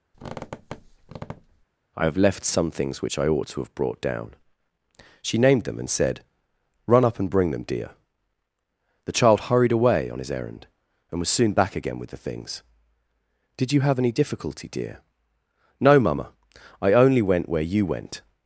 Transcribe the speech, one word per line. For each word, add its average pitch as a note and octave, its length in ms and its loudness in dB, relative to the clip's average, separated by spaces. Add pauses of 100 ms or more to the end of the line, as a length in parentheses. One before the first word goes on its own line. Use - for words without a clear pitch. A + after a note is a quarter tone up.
(2000)
I D#2+ 80 -2
have D#2+ 120 -2
left G2 280 2
some E2 260 -2
things C2+ 320 -6
which - 160 -6
I C#2+ 100 0
ought D#2 200 -2
to - 140 -10
have - 140 -10
brought B1 260 -4
down." A1+ 320 -6 (880)
She - 160 -4
named B2+ 260 4
them, A1 140 -8
and B1 120 -8
said, B1+ 340 -2 (640)
"Run B2 180 6
up A2+ 160 0
and F#2+ 100 -2
bring F#2 200 2
them, B1 140 -6
dear." A#1+ 260 -8 (1120)
The F2 80 -8
child A2 400 4
hurried B2 200 4
away A2+ 380 0
on A#1+ 80 -10
his C2 140 -8
errand A1+ 360 -10 (420)
and E2+ 100 -4
was E2+ 80 -4
soon A2+ 240 2
back F#2+ 240 0
again B1+ 220 -8
with A#1+ 120 -12
the - 200 -10
things. A1+ 320 -14 (960)
"Did C3 160 -4
you C#3 80 4
have C#3 160 0
any B2 140 2
difficulty, - 560 -4
dear?" A#1 340 -8 (800)
"No, C#3 200 8
mamma; D2 320 0 (480)
I G2 140 4
only B2+ 280 6
went F2+ 280 0
where D#2+ 180 -2
you G2+ 160 0
went." A#1 380 -6 (240)